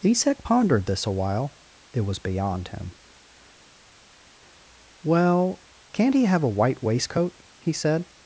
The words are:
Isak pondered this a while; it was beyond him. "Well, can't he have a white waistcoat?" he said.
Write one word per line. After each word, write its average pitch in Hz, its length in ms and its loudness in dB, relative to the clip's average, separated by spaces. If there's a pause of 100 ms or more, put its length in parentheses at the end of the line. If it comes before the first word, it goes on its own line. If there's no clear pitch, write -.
Isak 240 420 0
pondered 185 440 2
this 95 200 -4
a 107 40 -2
while; 98 440 -4 (380)
it 117 100 -2
was 98 180 -4
beyond 95 480 -4
him. - 260 -12 (2000)
"Well, 175 560 2 (320)
can't 262 240 2
he 254 120 4
have 180 180 2
a 101 140 0
white 127 220 2
waistcoat?" 127 540 -2 (240)
he 165 140 -4
said. 160 320 -2 (200)